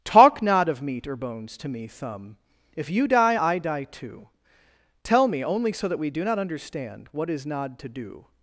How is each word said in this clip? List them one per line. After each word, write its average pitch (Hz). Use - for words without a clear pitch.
"Talk 269
not 190
of 135
meat 139
or 139
bones 113
to 147
me, 113
Thumb. 107
If 143
you 226
die, 226
I 170
die 156
too. 107
Tell 262
me, 147
only 208
so -
that 165
we 151
do 156
not 214
understand, 135
what 160
is 143
Nod 139
to 139
do." 113